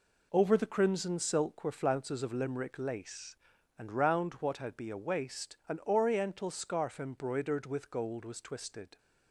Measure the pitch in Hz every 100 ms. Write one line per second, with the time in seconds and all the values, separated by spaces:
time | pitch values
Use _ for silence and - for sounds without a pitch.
0 | _ _ _ 180 190 220 233 - 196 185
1 | 180 175 - 160 151 - 156 - 147 135
2 | - 135 127 123 135 127 127 - 135 113
3 | 90 - - - _ _ _ - 110 113
4 | 147 170 175 147 147 135 127 - 113 101
5 | 123 180 131 - - - - 160 - 214
6 | 226 214 196 180 185 - - 170 143 -
7 | 135 127 131 131 143 147 127 139 - 127
8 | 113 117 117 120 - 131 - 113 92 -
9 | _ _ _